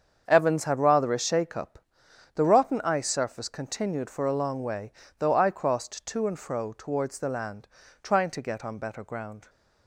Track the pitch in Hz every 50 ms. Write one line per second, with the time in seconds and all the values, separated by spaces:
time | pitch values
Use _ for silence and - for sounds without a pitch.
0 | _ _ _ _ _ - 151 165 156 160 156 156 - 156 139 131 143 147 147 147
1 | - 120 120 123 - - 165 165 170 160 - 117 - _ _ - _ _ _ _
2 | _ _ - - - _ _ - 151 160 202 254 262 - 269 240 - 160 160 143
3 | 127 - - 143 127 117 - - 113 - - - 139 131 - - 214 202 170 139
4 | 127 123 - - 139 135 139 143 143 139 135 131 127 120 110 101 101 107 _ -
5 | - - _ _ 151 151 131 135 185 196 190 - - 143 127 117 - - - -
6 | _ - - 226 220 208 185 - - - 135 117 113 107 110 - - - 143 139
7 | 139 131 - - - 139 131 120 113 107 101 104 - _ _ - - - _ _
8 | - - 208 190 185 175 - 147 127 123 110 107 - 113 110 107 110 110 107 120
9 | 104 - 120 113 110 107 107 107 - _ _ _ _ _ _ _ _